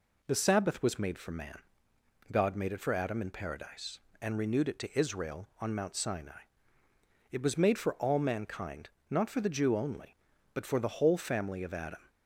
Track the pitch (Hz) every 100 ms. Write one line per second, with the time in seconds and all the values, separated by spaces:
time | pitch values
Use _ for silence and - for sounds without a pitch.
0 | _ _ - 131 - 196 190 - 123 -
1 | 98 87 - 82 73 - _ _ _ _
2 | _ _ - 110 98 101 95 98 - 98
3 | 92 110 95 - 90 71 - - - -
4 | _ _ 110 110 107 123 147 - - -
5 | 151 98 80 76 101 _ 110 107 95 -
6 | - 87 71 - - _ _ _ _ _
7 | _ _ _ 127 139 160 190 226 - -
8 | 123 143 143 110 107 - 87 71 - _
9 | _ 147 214 269 208 139 139 107 139 82
10 | - _ _ _ _ - - 131 110 -
11 | 151 175 - 117 101 92 90 87 80 76
12 | - _